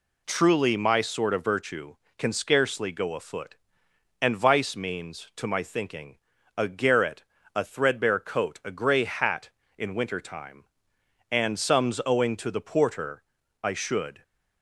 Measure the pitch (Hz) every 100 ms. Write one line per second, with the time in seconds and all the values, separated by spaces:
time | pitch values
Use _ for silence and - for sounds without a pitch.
0 | _ _ - - 170 160 131 107 107 113
1 | 110 - 110 98 90 101 - 80 71 -
2 | _ - 120 110 - 143 131 - 101 90
3 | 92 80 - 87 73 - _ _ _ _
4 | _ _ 127 107 127 143 131 101 95 90
5 | 85 82 - - 110 95 87 120 98 80
6 | 73 67 _ _ _ - 104 92 131 123
7 | 87 73 _ _ _ 104 95 - 135 123
8 | 117 101 - 127 90 - 101 90 123 139
9 | 113 - 117 85 - _ _ - 104 98
10 | 120 95 - 85 69 69 _ _ _ _
11 | _ _ _ 120 113 104 - 143 123 110
12 | - 123 120 110 120 104 - 156 139 -
13 | 73 73 _ _ _ _ 104 95 - 113
14 | 76 - _ _ _ _